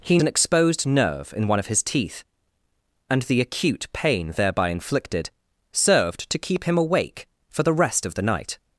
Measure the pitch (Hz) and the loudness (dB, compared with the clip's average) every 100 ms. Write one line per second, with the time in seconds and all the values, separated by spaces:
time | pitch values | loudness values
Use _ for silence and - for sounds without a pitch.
0 | - 175 156 - - 165 165 160 139 139 | 2 2 4 0 2 4 4 2 0 2
1 | 101 71 71 104 104 104 - 107 - 143 | 2 0 -8 -4 0 0 0 -2 0 -2
2 | 87 - _ _ _ _ _ _ _ _ | -2 -8 _ _ _ _ _ _ _ _
3 | _ 131 - 123 120 - 175 110 - - | _ -2 2 0 0 -2 -2 -2 -8 -4
4 | 160 104 80 82 98 95 90 87 - 139 | -2 0 -2 0 0 0 -2 -2 -2 -4
5 | - 87 78 _ _ _ _ - - 175 | -2 -6 -6 _ _ _ _ 0 4 4
6 | 87 - - 160 - 185 170 170 160 175 | 2 -4 -8 -8 -2 -2 0 0 2 0
7 | 85 - - _ _ - 156 160 147 - | -2 -10 -20 _ _ -2 0 2 2 0
8 | 95 - 104 92 - - _ | -4 -2 -2 -2 -4 -14 _